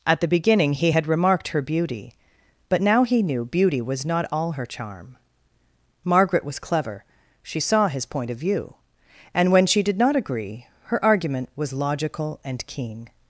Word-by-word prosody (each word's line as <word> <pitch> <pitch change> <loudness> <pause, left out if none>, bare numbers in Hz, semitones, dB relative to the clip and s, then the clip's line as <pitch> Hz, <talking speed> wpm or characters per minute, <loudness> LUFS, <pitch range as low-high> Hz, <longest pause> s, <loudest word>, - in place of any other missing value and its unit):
At 160 0 +3
the 170 - +2
beginning 175 -2 +3
he 165 +4 +2
had 160 -1 +1
remarked 175 +2 +2
her 150 - -1
beauty, 155 -6 -4 0.5
but 180 -1 +2
now 210 +6 +4
he 245 -2 +2
knew 135 - -2
beauty 170 +1 +1
was 130 +3 -4
not 170 +1 -1
all 160 +2 -2
her 130 -5 -7
charm. 105 0 -12 0.9
Margaret 180 0 +3
was 145 -1 -7
clever; 130 - -4 0.4
she 160 - -6
saw 215 +6 +3
his 135 -6 -5
point 125 -5 -6
of 120 - -7
view, 195 +9 -3 0.6
and 180 +1 +3
when 185 0 +7
she 205 +3 +4
did 200 -1 -1
not 265 +5 +4
agree 120 - -5 0.2
her 235 0 -3
argument 165 -12 +2
was 145 -2 -5
logical 150 +3 -4
and 130 -3 -7
keen. 115 -3 -9
160 Hz, 175 wpm, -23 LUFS, 130-185 Hz, 0.9 s, when